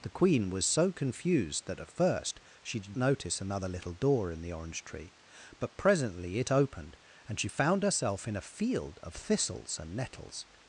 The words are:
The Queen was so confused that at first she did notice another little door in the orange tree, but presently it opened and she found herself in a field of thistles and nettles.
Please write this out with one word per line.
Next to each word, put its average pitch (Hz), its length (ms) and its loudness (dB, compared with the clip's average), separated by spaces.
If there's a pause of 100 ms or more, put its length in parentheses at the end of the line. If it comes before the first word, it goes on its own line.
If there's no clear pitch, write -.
The - 80 -6
Queen 139 400 4
was 95 160 0
so 180 260 4
confused 131 760 0
that 92 120 -6
at - 120 -12
first 160 480 0 (240)
she - 160 -4
did 98 180 -8
notice 127 440 2
another 95 280 -2
little 90 240 -6
door 113 380 2
in 82 100 -6
the 85 120 -6
orange 82 320 -8
tree, 78 280 -12 (460)
but - 180 -6
presently 104 640 2
it 127 120 -2
opened 131 460 2 (320)
and 107 100 -4
she 107 100 -2
found 170 360 2
herself 120 440 0
in 107 100 -2
a 92 40 -2
field 180 600 -4
of 85 120 -10
thistles - 640 -2
and 80 160 -8
nettles. - 520 -8 (220)